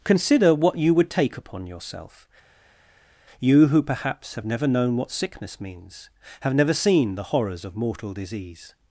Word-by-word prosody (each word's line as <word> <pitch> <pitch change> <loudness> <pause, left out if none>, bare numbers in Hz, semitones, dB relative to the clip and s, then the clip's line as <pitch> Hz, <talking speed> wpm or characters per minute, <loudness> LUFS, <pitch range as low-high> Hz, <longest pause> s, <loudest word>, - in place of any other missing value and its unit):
Consider 190 - +4
what 170 +3 +1
you 165 +2 +3
would 175 0 +2
take 135 -4 -1
upon 95 -1 -13
yourself, 85 -1 -15 1.1
you 140 +4 +6
who 155 +1 +3
perhaps 135 -4 -7
have 115 -3 -10
never 115 +6 -2
known 125 -1 0
what 125 +2 -5
sickness 190 0 -8
means, 95 -1 -16 0.3
have 135 0 -2
never 145 +3 +3
seen 150 - +1
the 100 - -11
horrors 100 - -3
of 100 - -13
mortal 110 -2 -6
disease." 95 -4 -13
125 Hz, 160 wpm, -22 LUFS, 100-155 Hz, 1.1 s, you